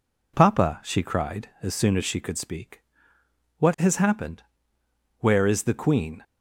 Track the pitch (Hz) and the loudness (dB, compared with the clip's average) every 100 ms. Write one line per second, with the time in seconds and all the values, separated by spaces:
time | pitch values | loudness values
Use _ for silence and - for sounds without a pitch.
0 | _ _ _ - 180 - 82 73 - - | _ _ _ 4 4 6 0 -2 -6 -4
1 | 87 92 73 90 - _ 98 - 107 95 | -2 -4 -4 -8 -12 _ -8 0 0 0
2 | - 92 - 82 - 82 - - _ _ | -2 -6 -6 -10 -10 -12 -14 -20 _ _
3 | _ _ _ _ _ _ 156 - 180 175 | _ _ _ _ _ _ 0 2 0 2
4 | 202 214 78 82 _ _ _ _ _ _ | 0 0 -6 -12 _ _ _ _ _ _
5 | _ _ 113 104 98 104 - - - 139 | _ _ 2 4 4 0 -2 -2 0 0
6 | 78 80 _ _ | -2 -12 _ _